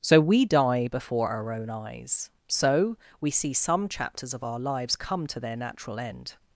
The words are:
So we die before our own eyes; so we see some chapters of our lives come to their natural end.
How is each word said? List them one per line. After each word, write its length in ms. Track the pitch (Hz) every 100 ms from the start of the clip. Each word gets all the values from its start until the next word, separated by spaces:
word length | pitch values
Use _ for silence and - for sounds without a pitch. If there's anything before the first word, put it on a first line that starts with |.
So 180 | - 160
we 260 | 156 233
die 420 | 254 147 131 123 120
before 420 | 131 - 120 110
our 220 | 113 110
own 180 | 113 113
eyes; 640 | 110 110 120 123 - - _ _
so 500 | - 139 143 214 220 - _
we 80 | 151
see 240 | - 147
some 340 | 131 - 175 202
chapters 460 | - - - 127
of 100 | 127
our 160 | 120 120
lives 360 | 135 131 123
come 320 | - - 185 151
to 120 | 131
their 160 | 117
natural 440 | 117 120 - - 107
end. 340 | 120 123 127 - _